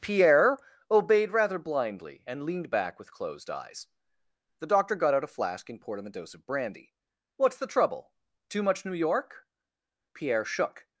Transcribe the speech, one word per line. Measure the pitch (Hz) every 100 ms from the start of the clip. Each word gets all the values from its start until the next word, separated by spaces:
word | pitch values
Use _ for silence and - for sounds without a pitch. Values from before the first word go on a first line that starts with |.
Pierre | - 202 170 147 220 277 - _ _
obeyed | 220 165 214 214
rather | 220 208 185
blindly | 160 143 117 95 80 69 -
and | 131
leaned | 147 180 160
back | 107 90 -
with | 101
closed | - 87 73 -
eyes. | 71 62 - - _ _ _ _ _ _ _
The | 156
doctor | 202 196
got | 196 156
out | 139
a | 147
flask | - 95 90 -
and | 117
poured | - 101
him | 101
a |
dose | 98 80
of | 85
brandy. | - 139 117 90 - _ _ _ _ -
"What's | 262 -
the | 254
trouble? | 269 170 - _ _ _ _ _
Too | 208
much | 202 196
New | 190
York?" | 175 156 214 - - _ _ _ _ _ _ _
Pierre | - 143 113
shook | 107 - 160 - _ _